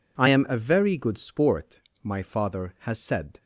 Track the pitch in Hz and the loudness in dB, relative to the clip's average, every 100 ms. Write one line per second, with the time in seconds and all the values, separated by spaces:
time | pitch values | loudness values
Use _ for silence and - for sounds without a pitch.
0 | _ - 131 135 131 123 117 180 202 165 | _ 2 4 4 2 -2 2 2 2 0
1 | 117 104 - - 147 85 - - _ _ | -2 -4 -8 0 2 2 -4 -20 _ _
2 | 104 98 92 110 101 95 90 _ - 110 | -6 -6 -4 -4 -4 -6 -10 _ -8 -6
3 | - 107 76 - | -4 -4 -6 -16